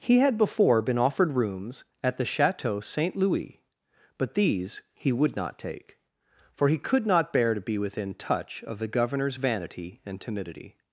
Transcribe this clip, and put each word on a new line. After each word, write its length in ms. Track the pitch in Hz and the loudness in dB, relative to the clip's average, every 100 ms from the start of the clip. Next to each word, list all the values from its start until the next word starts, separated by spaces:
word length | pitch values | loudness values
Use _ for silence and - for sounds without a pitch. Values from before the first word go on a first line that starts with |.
He 140 | - 247 | 4 4
had 180 | 277 | 4
before 460 | 220 214 - 175 113 | 2 0 4 4 4
been 160 | 113 120 | 2 2
offered 360 | 127 - 175 | 2 2 2
rooms 500 | 131 107 95 104 131 - _ | 2 0 -2 -10 -12 -20 _
at 140 | 127 - | -4 -2
the 80 | |
Chateau 540 | 120 - 151 - 123 104 | -4 2 0 2 -4 -4
Saint 360 | - - 170 | -4 -4 -4
Louis; 460 | 196 196 131 - - _ _ _ _ _ _ | 0 0 0 -4 -14 _ _ _ _ _ _
but 160 | 131 | -2
these 480 | - 196 98 92 - _ | 2 2 2 -4 -10 _
he 160 | _ 139 | _ -2
would 240 | 120 147 | 2 0
not 240 | 113 87 - | 0 -6 -6
take, 400 | 87 73 - _ _ _ _ _ _ | -8 -10 -14 _ _ _ _ _ _
for 180 | - 143 | 0 2
he 100 | 156 | 2
could 260 | - 262 | 2 0
not 260 | 214 180 156 | 4 2 4
bear 220 | 131 117 | 2 2
to 80 | 107 | 0
be 160 | 107 107 | -2 -2
within 380 | 101 - 98 | -2 -4 -6
touch 480 | 95 - 101 - - | -8 -2 -2 -2 -14
of 160 | - 104 | -10 -8
the 80 | 110 | -2
Governor's 480 | 123 120 139 139 | 0 0 -2 -4
vanity 680 | 131 131 107 87 - 87 101 | -2 -2 -2 -6 -10 -12 -12
and 160 | 101 98 | -12 -10
timidity. 560 | - 104 87 80 87 _ _ | -6 -6 -6 -12 -16 _ _